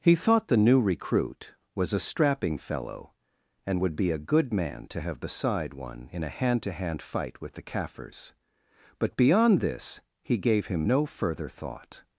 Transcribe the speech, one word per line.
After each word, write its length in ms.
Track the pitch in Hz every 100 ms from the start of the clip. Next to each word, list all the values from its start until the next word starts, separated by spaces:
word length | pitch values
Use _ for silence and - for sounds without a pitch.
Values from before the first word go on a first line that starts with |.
He 120 | 170
thought 320 | 170 - 226 -
the 100 | 113
new 240 | 107 131
recruit 720 | 104 90 - 107 62 - - _ _
was 180 | - 90
a 60 | 101
strapping 580 | - - 147 139 90 78
fellow, 560 | - 71 57 52 50 _ _ _ _ _ -
and 160 | 92
would 140 | 90 78
be 140 | 90
a 160 | 78 78
good 240 | 151 135
man 360 | 104 80 57 57
to 140 | 82
have 180 | 82 69
beside 540 | 78 - 127 98 76
one 340 | 67 64 58 62
in 140 | 87
a 60 | 78
hand 320 | - 127 120
to 100 | 104
hand 300 | 85 90 80
fight 400 | - 101 69 -
with 100 | 76
the 100 | -
Kaffirs; 720 | - 104 82 - 58 - - _ _ _ _ _ _ _
but 200 | 110 -
beyond 420 | 127 196 233 170
this 400 | 92 62 - - _ _
he 160 | - 113
gave 300 | 117 107 -
him 220 | 87
no 220 | 82 131 151
further 420 | - 90 80 73
thought. 540 | - 65 58 - - _